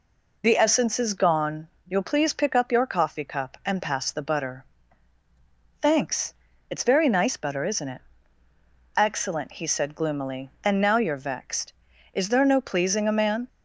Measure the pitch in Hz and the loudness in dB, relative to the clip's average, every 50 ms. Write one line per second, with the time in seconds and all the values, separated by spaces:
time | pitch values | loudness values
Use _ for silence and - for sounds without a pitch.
0 | _ _ _ _ _ _ _ _ - 226 226 - 220 214 - - 240 226 - - | _ _ _ _ _ _ _ _ 2 2 4 4 4 2 4 2 0 0 0 -2
1 | 247 220 202 - 196 175 160 156 151 151 156 156 160 _ _ _ _ 180 180 196 | -4 -4 0 2 2 4 4 2 0 -2 -4 -6 -12 _ _ _ _ -4 -2 -2
2 | 190 - - 294 311 302 - - 294 277 - 247 247 - 247 233 254 - - 185 | -2 0 0 2 2 0 0 -2 -2 2 2 0 0 2 2 0 0 0 2 0
3 | 160 156 - - 143 - - 143 131 131 - - _ 196 196 185 - 151 143 131 | 0 0 0 -8 -10 -6 -6 -6 -6 -6 -12 -8 _ -4 -4 -4 -2 -4 -4 -4
4 | - - - 156 143 - 156 147 139 127 127 131 - _ _ _ _ _ _ _ | -4 -4 -6 -6 -4 -2 -2 -2 -2 -4 -8 -12 -18 _ _ _ _ _ _ _
5 | _ _ _ _ _ _ _ _ _ _ _ _ _ _ _ _ - 294 320 302 | _ _ _ _ _ _ _ _ _ _ _ _ _ _ _ _ 2 4 4 4
6 | 170 - - - - - _ _ _ _ _ _ _ _ 170 - - 240 254 302 | 2 0 -4 -6 -6 -8 _ _ _ _ _ _ _ _ -8 -2 2 4 4 4
7 | 330 269 208 180 185 262 - - - 143 139 139 147 190 214 - 151 135 127 - | 4 4 4 2 2 0 -2 -4 -6 -6 -4 -2 -4 -2 -4 -4 -6 -8 -10 -12
8 | - - _ _ _ _ _ _ _ _ _ _ _ _ _ _ _ _ _ 190 | -16 -20 _ _ _ _ _ _ _ _ _ _ _ _ _ _ _ _ _ 2
9 | 208 214 214 - - 202 170 151 131 - - - 170 151 - - 147 143 151 - | 2 2 0 -4 -6 -4 -4 -4 -6 -8 -10 -8 -6 -4 -2 -2 -4 -6 -4 -4
10 | 160 156 147 143 135 135 131 131 135 131 _ _ - 208 202 196 202 202 214 233 | -4 -2 -2 -4 -6 -6 -6 -8 -10 -14 _ _ -2 0 2 2 2 2 2 2
11 | 233 170 147 131 131 143 131 - - - - - - - _ _ _ _ _ - | 0 0 -2 -4 -4 -6 -6 -6 -8 -8 -8 -8 -8 -10 _ _ _ _ _ -20
12 | - _ _ - 185 196 240 254 277 277 269 269 262 - - 180 175 185 185 214 | -20 _ _ -6 -2 0 2 4 4 4 4 2 0 0 -2 0 0 0 0 0
13 | 208 214 214 214 214 214 208 226 247 - _ _ | 0 0 0 2 0 0 0 -2 -6 -10 _ _